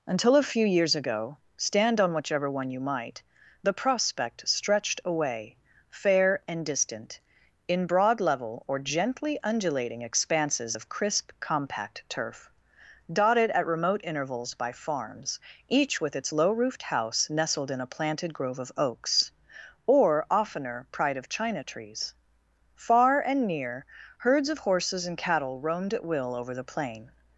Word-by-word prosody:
Until 230 +8 +5
a 290 - +8
few 230 -4 +1
years 170 -6 +4
ago, 125 -2 -4 0.2
stand 220 +1 +3
on 180 -4 +3
whichever 145 -1 -1
one 135 -1 -4
you 130 - -7
might, 135 -3 -5 0.4
the 200 - +2
prospect 205 - 0
stretched 205 0 +2
away, 125 -10 -3 0.3
fair 190 -1 +4
and 165 -1 -5
distant, 130 -7 -2 0.5
in 180 +1 +1
broad 195 +7 +4
level 125 - -2
or 135 0 -2
gently 250 - -1
undulating 155 - -1
expanses 120 -1 +1
of 110 - -8
crisp, 205 0 -1
compact 145 -3 -4
turf, - - -7 0.6
dotted 225 +5 +5
at 175 - +1
remote 170 +5 +1
intervals 130 -6 -5
by 120 -1 -4
farms, 125 - -6 0.3
each 275 +3 +3
with 155 -3 -3
its 135 +2 -3
low 155 +6 +3
roofed 245 +3 -1
house 115 +3 0
nestled 155 -2 0
in 130 -2 -4
a 125 - -6
planted 155 +3 -4
grove 130 -2 -5
of 130 0 -8
oaks, - - +2 0.5
or, 155 - +6
oftener, 130 - -1
Pride 140 -2 0
of 130 - -9
China 220 - -3
trees. 110 - -7 0.6
Far 250 +4 +5
and 265 -4 +1
near 130 -5 -5 0.3
herds 275 +4 +4
of 315 -1 -2
horses 185 -1 0
and 175 -1 -6
cattle 140 -8 -1
roamed 175 +8 -3
at 195 - -3
will 130 -7 -3
over 125 +1 -7
the 130 - -7
plain. 120 -7 -7
160 Hz, 150 wpm, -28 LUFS, 130-205 Hz, 0.6 s, a